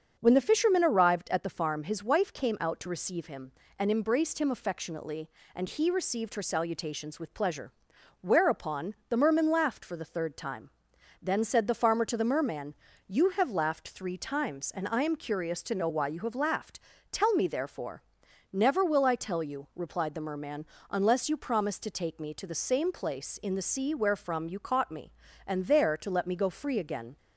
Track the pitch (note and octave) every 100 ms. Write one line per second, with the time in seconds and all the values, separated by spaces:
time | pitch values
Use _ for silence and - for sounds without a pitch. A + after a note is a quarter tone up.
0 | _ _ A#3 C4 - G#4+ A4 F#4 E4+ G3+
1 | F3 F3 - F3+ F#3+ - D#3+ D3+ D3+ G#3
2 | G3+ D#4+ G4 - B3+ A3 E3 - F3+ F3
3 | - F3+ D#3+ C#3 C3 _ _ - G3+ A3
4 | G#3+ B3 D#4+ - C#4+ B3 G#3 F3+ - D#3
5 | - D#3 D#3+ _ - - F3+ - E4 F4+
6 | - A#3 A3+ - - E3 E3+ E3 D#3+ D3
7 | D3+ - D#3+ - G3 D3+ G#2 _ _ _
8 | - _ F3+ C4+ F#4 - D#3+ D3 E3+ -
9 | _ A#3 D4+ D#4+ D#4 D#4+ D#4 - - E3+
10 | D#3+ E3+ E3 - C#3+ A#2 C3+ _ _ _
11 | - _ F3 G3+ A3 B3 G#3 A#3 A3+ A3+
12 | A3+ A3 A3+ C#4+ C#4+ D3+ C#3+ - - -
13 | - F#3+ F#4 F#4+ D#4+ F#3+ D#3 D#3+ - -
14 | F#3 F3+ - C#4+ B3+ C#3 - G3 F#3 A3+
15 | D#4 D#4 - G3+ E3 F3 - G3 E3 D#3
16 | C#3+ E3 A3+ A#3+ D4+ A3+ - - - -
17 | _ - A4 G4 F3+ C3+ C#3 - A#2+ E2
18 | _ _ _ - _ F#3+ A#3 C#4 F4+ D4
19 | C4 B3 - F3 D3+ C#3+ C#3+ - E3+ F3+
20 | D#3 D3 D#3 D3 D3 D3 D#3 - - G3
21 | G3+ B3+ - D4+ - A3 G3+ - A3 -
22 | E3+ - D3+ D#3 E3 E3+ - B3+ F4 -
23 | E3+ C#3 - - G#3 F#3+ - C4+ C4+ D4+
24 | G#3 G3+ - D#3+ E3 F#3+ - B3+ - D#3
25 | - - - - - F#3 F#3 D4+ F#3 D#3
26 | G#3 F3+ F3 F3 F#3+ - C#4+ B3 D3+ C3+
27 | A#2 C#3 _